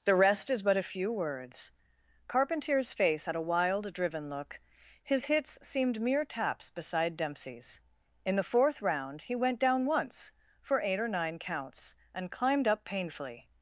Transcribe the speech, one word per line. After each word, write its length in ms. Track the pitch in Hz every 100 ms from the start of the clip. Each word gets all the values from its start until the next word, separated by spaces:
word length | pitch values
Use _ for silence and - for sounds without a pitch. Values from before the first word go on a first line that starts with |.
The 120 | -
rest 340 | 185 190 202 -
is 140 | 247
but 140 | 196 196
a 60 |
few 280 | 180 185 190
words. 580 | 226 156 135 127 - - _ _ _ _ _ -
Carpentier's 640 | 254 269 320 302 269 254
face 360 | - 185 156 -
had 100 | 160
a 120 | 165
wild, 440 | 170 180 196 208
driven 380 | 180 180 156 147
look. 280 | 143 147 - _ _ - -
His 220 | - 269
hits 340 | 262 302 - -
seemed 400 | - 269 254 220
mere 240 | 233 277
taps 460 | 302 240 175 - -
beside 460 | - 156 165 170 165
Dempsey's. 640 | 156 143 131 120 - - _ _ _ _
In 120 | 190 196
the 100 | 185
fourth 340 | 240 285 -
round 420 | 202 151 135 147
he 120 | -
went 240 | 247 254 247
down 280 | 262 262 254
once, 440 | 311 135 - - _ _ _
for 180 | - 269
eight 200 | 202 190
or 80 | 233
nine 320 | 190 165 170
counts, 560 | - 160 135 - - - _
and 160 | - 185
climbed 380 | - 254 285 233
up 160 | 214
painfully. 680 | - 196 175 - 135 120 - _